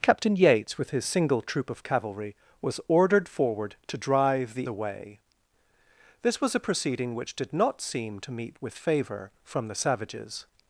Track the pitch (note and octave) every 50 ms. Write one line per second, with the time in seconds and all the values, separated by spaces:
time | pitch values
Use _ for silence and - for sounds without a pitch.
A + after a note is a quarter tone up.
0 | - - - - - A3 G#3 F3+ F#3 D#3 B2 G#2+ G#2+ - - - C#3 - - B2+
1 | - - - F#3 E3 C#3+ C#3 A2+ - - - C#3+ B2+ - A#2 - _ - C#3 B2
2 | A2 G#2+ G2 G2+ G#2 G#2 - _ _ _ _ _ - - - - - - D#3+ E3+
3 | F#3 F#3 G3+ G3+ F3 - - - C#3 A#2+ A2 G2+ G#2+ G#2 - _ _ - - B2
4 | - C3+ C3+ C3+ C3+ C3+ C3+ C3 B2+ A#2 A2 B2+ B2+ C3 A2 G2 G#2+ G#2 G2 G2+
5 | G#2 G#2 G#2 _ _ _ _ _ _ _ _ _ _ _ _ _ _ _ _ _
6 | _ - _ _ - A#3+ A3+ - D4 B3 - B3 - - F3+ - - D3+ B2+ A#2
7 | B2+ B2 A#2 A#2 - - - - C3+ - - D#3+ A3 C4+ C4+ - - - - B2+
8 | A2+ A2 G#2 G2 - - B2 A2+ A#2 A2+ - _ C3+ A2+ - - - E3+ D#3 D3
9 | B2 - G#2+ G#2 G2 G2+ _ _ _ - - C#3+ A2+ A2 G2+ - - D3+ B2+ G2+
10 | A2 - - A2 G#2+ A2 - - - _ _ _ _